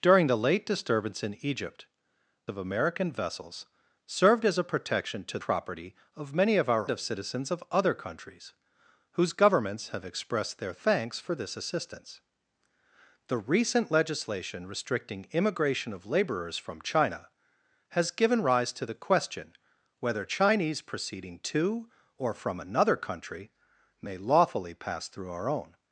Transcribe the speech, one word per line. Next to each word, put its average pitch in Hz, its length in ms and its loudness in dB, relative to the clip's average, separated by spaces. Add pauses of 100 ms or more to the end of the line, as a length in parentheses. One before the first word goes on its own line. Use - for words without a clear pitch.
During 180 240 8
the 123 120 4
late 139 280 2
disturbance 107 560 0
in 104 200 -6
Egypt 127 440 -6 (600)
of 98 120 -6
American 139 520 -2
vessels 87 540 -6 (400)
served 220 400 4
as 180 140 2
a 175 100 -2
protection 107 560 -2
to - 140 -6
property 87 560 -4 (200)
of 139 180 -10
many 202 240 4
of 143 120 2
our 110 200 2
of 123 120 -2
citizens 123 500 -6
of 175 120 -4 (100)
other 180 200 2
countries, - 600 -12 (580)
whose 170 220 2
governments 123 560 4
have 92 160 -6
expressed - 540 -4
their 95 140 -4
thanks 127 460 0
for - 160 -4
this 113 220 -6
assistance. - 640 -8 (1040)
The 127 100 0
recent 160 540 0
legislation 113 720 0
restricting 98 680 -6
immigration 160 580 0
of 92 140 -10
laborers 107 520 -2
from 80 240 -10
China 120 460 0 (640)
has 175 220 0
given 226 300 2
rise 123 320 4
to - 120 -6
the 113 100 -8
question - 580 0 (460)
whether 110 240 0
Chinese 190 580 2
proceeding 92 580 -10
to 214 500 -2 (300)
or 120 160 -2
from 90 260 -4
another 139 360 2
country 90 520 -10 (540)
may 92 160 -8
lawfully 101 560 2
pass 85 340 -8
through 92 220 -10
our 90 180 -4
own. 92 280 -6 (140)